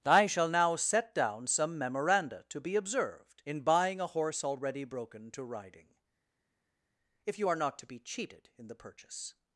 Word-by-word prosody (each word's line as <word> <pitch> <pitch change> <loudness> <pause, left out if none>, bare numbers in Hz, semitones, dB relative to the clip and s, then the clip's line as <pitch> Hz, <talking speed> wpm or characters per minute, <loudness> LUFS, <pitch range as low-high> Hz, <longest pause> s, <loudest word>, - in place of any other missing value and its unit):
I 205 - +9
SHALL 170 -4 +2
now 170 0 +4
set 225 +7 +2
down 110 +3 -1
some 155 +6 +2
memoranda 140 +9 +1
to 145 - -8
be 170 +7 -5
observed 210 +4 -2
in 150 +1 -6
buying 180 +5 +4
a 175 - -1
horse 160 -2 -2
already 140 0 -4
broken 115 -4 -11
to 135 - -9
riding, 95 -9 -13 1.3
if 210 0 -5
you 205 -3 +1
are 175 - +4
not 150 -4 -2
to - - -18
be 125 -2 -15
cheated 120 - -9
in - - -18
the - - -13
purchase. - - -12
155 Hz, 175 wpm, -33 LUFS, 130-180 Hz, 1.3 s, I